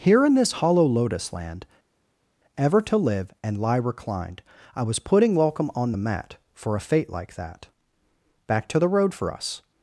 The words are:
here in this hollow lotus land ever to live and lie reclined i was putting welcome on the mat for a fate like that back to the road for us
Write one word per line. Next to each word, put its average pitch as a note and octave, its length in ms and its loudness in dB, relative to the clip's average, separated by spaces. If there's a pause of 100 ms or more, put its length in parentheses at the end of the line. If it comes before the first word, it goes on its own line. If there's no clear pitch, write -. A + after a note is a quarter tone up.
here A3+ 240 6
in D4 80 6
this C4 200 2
hollow E3+ 340 4
lotus A#2 440 -2
land F2 360 -12 (880)
ever D3 260 2
to A3 140 -2
live G#2 460 -2
and G#2 160 -4
lie A#2 240 0
reclined F#2+ 600 -6 (320)
i C3+ 80 -4
was A2+ 160 -4
putting G#3+ 340 2
welcome D#3 400 0
on A#2+ 180 -4
the A2+ 60 -4
mat G2+ 400 -6 (180)
for G#2+ 220 -6
a G2 60 -4
fate - 280 0
like F2+ 260 -10
that E2+ 320 -14 (800)
back A2 240 0
to D#3+ 100 0
the F3 100 2
road G3 240 2
for F2 180 -4
us - 300 -12 (220)